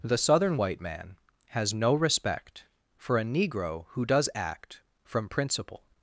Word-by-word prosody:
The 120 +1 +1
Southern 160 +6 +5
white 100 -10 -1
man 90 +2 -10 0.3
has 110 -2 -1
no 115 +3 +3
respect 155 +1 +1 0.3
for 120 -2 0
a 110 - -2
Negro 100 - -2
who 125 0 -3
does 140 +3 +4
act - - -7 0.2
from 110 -3 -4
principle. 140 +7 -2
115 Hz, 150 wpm, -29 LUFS, 95-145 Hz, 0.3 s, Southern